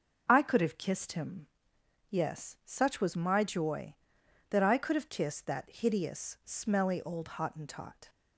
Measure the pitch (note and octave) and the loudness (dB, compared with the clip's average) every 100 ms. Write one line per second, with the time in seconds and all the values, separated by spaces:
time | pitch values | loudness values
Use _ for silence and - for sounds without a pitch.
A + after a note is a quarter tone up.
0 | _ _ - B3+ - A3+ E3 - - F#3+ | _ _ 6 6 6 2 2 0 -2 -2
1 | - E3+ C#3 F#3 D3 _ _ _ _ _ | -4 -6 -6 -8 -16 _ _ _ _ _
2 | _ F#3 D#3 - - - - - C4+ - | _ -2 -2 -4 -14 -18 -16 0 0 2
3 | F3+ F3 F3 G3 G#3+ F#3 D#3 C#3+ C#3+ - | -2 0 2 2 2 0 -2 -2 -8 -18
4 | _ _ _ _ _ G3+ G3 C4 - D4+ | _ _ _ _ _ 4 4 4 2 -2
5 | - - D3 - - C#3 - - A#3 G3+ | -2 -4 -4 -4 -6 -6 -8 -2 0 2
6 | D3+ - - - - - - G3+ F#3 F3+ | -2 -6 -12 -14 -14 -8 0 2 2 0
7 | - E3+ D#3+ - D#3+ D#3 D3 - - - | -4 -8 -8 -6 -6 -6 -12 -12 -14 -16
8 | - _ _ | -20 _ _